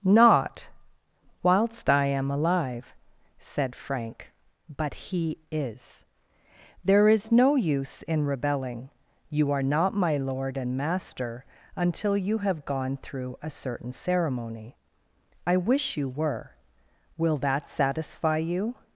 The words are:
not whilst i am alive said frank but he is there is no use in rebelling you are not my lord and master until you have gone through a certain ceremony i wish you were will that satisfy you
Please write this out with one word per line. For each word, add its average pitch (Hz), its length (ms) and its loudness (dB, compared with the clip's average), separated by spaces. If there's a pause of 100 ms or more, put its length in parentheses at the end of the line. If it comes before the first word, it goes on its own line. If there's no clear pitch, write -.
not 196 640 6 (720)
whilst 196 440 2
i 143 200 4
am 139 240 0
alive 143 640 -2 (420)
said - 380 -4
frank - 580 -8 (340)
but - 280 -6
he 165 420 -4 (140)
is 131 540 -8 (800)
there 202 240 6
is 214 240 4
no 254 240 6
use 147 480 0
in 156 220 0
rebelling 131 640 -2 (400)
you 147 220 2
are 139 100 0
not 147 320 2
my 170 240 0
lord 135 400 -4
and 127 180 -2
master 131 680 -4 (300)
until 180 420 0
you 208 220 -2
have 190 260 -2
gone 135 320 -2
through 127 460 -8
a 156 80 -6
certain - 400 -6
ceremony 123 840 -4 (680)
i 180 120 2
wish 226 380 0
you 139 140 -2
were 135 460 -4 (600)
will 160 220 0
that 139 320 -2
satisfy 156 680 -2
you 180 400 -4 (180)